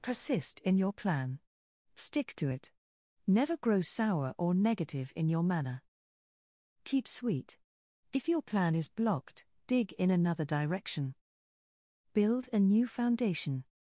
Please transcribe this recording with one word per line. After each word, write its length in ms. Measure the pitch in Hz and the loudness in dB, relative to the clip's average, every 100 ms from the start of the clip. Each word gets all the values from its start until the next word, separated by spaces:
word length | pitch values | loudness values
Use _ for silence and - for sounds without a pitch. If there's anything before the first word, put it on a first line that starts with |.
Persist 600 | - 240 - 220 - - | -4 -4 0 -2 -2 -6
in 180 | 190 190 | 0 2
your 140 | 190 | 0
plan. 460 | - 202 147 131 135 _ _ _ _ _ | -2 -2 -2 -4 -8 _ _ _ _ _
Stick 400 | - - 294 - - | -8 -4 -4 -6 -4
to 120 | 143 | -4
it. 240 | 131 - _ _ _ _ _ - | -4 -10 _ _ _ _ _ 2
Never 300 | 202 294 339 | 2 2 0
grow 240 | 240 202 | 2 2
sour 520 | 175 - 220 170 131 - | 2 0 0 0 -2 -2
or 180 | 175 | 0
negative 560 | 180 214 226 156 139 131 | 2 2 0 -2 -4 -6
in 140 | - 160 | -2 0
your 160 | 165 | 2
manner. 400 | 175 175 131 127 _ _ _ _ _ _ _ _ _ _ - | 0 0 -2 -6 _ _ _ _ _ _ _ _ _ _ -4
Keep 200 | 277 - | -2 -2
sweet. 520 | - 240 139 - - _ _ _ _ _ | -4 -2 -2 -4 -20 _ _ _ _ _
If 160 | 269 - | -4 0
your 100 | 330 | 0
plan 340 | - 208 170 | 0 0 2
is 140 | 160 156 | 2 -2
blocked, 560 | - 226 143 - - - _ - | -2 0 0 -4 -20 -20 _ -2
dig 260 | 254 208 | 0 0
in 160 | - 185 | 0 2
another 360 | 180 175 165 147 | 4 2 0 -2
direction. 680 | 147 151 190 - - 135 - _ _ _ _ _ _ _ _ _ | 0 0 -4 -4 -4 -4 -6 _ _ _ _ _ _ _ _ _
Build 340 | 214 208 247 247 | 2 2 0 0
a 60 | 214 | 2
new 260 | 196 208 240 | 6 6 2
foundation. 840 | - 240 233 233 170 - 135 - _ | 0 0 2 0 0 -2 -4 -6 _